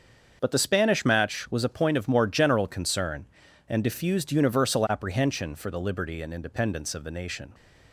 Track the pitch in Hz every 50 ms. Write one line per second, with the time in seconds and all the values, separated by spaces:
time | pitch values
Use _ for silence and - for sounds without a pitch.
0 | _ _ - _ _ _ - _ - 123 - 131 - - 196 196 214 220 196 -
1 | - 123 113 110 107 104 - - - - - 117 117 123 - - 165 156 151 135
2 | 104 131 127 120 117 104 92 - 156 151 131 110 98 - - 95 87 - - 101
3 | 92 82 76 71 - - _ - - - - _ _ - 117 110 107 117 - -
4 | 165 175 190 190 151 - 143 156 147 127 110 135 131 - - 123 107 107 107 -
5 | - 98 87 123 135 139 - - 98 78 76 78 - 101 87 87 90 101 95 92
6 | 90 78 82 80 80 78 85 85 80 82 - - 117 110 90 78 73 - - 82
7 | 73 80 80 87 90 87 - - 65 65 - - - - _ _ - -